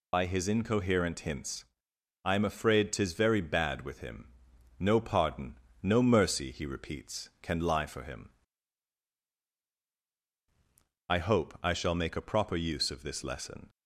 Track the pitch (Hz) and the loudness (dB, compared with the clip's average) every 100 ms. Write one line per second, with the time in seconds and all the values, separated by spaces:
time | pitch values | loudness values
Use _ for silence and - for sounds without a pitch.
0 | _ 90 92 92 90 110 110 107 90 92 | _ 0 2 0 0 0 0 -2 2 2
1 | 87 82 85 69 - - - _ _ _ | 2 -2 -6 -6 -8 -12 -14 _ _ _
2 | _ _ 95 98 104 - 113 107 101 - | _ _ 0 2 0 2 4 6 4 0
3 | 98 80 110 110 78 82 78 65 67 69 | -2 2 4 4 2 0 0 -4 -8 -12
4 | 64 57 58 - - - - - 95 113 | -12 -12 -16 -20 -20 -20 -20 -2 2 2
5 | 113 101 78 71 65 - _ _ 92 113 | 4 2 2 -2 -12 -14 _ _ 2 4
6 | 123 117 90 - 65 - 73 65 - 71 | 6 6 4 0 -6 -8 -8 -8 -8 -10
7 | - - - _ - 85 85 78 73 67 | -10 -12 -14 _ -4 -2 2 0 -2 -10
8 | 65 58 - _ _ _ _ _ _ _ | -12 -14 -16 _ _ _ _ _ _ _
9 | _ _ _ _ _ _ _ _ _ _ | _ _ _ _ _ _ _ _ _ _
10 | _ _ _ _ _ _ _ _ _ _ | _ _ _ _ _ _ _ _ _ _
11 | - 87 85 101 73 - 87 85 90 85 | -2 -2 4 2 2 -4 -2 0 0 0
12 | 82 85 - 107 101 87 82 71 - 65 | -2 -4 -2 -2 0 -2 -2 -2 -4 -4
13 | 71 - 67 65 - - - _ | -8 -8 -8 -8 -10 -14 -18 _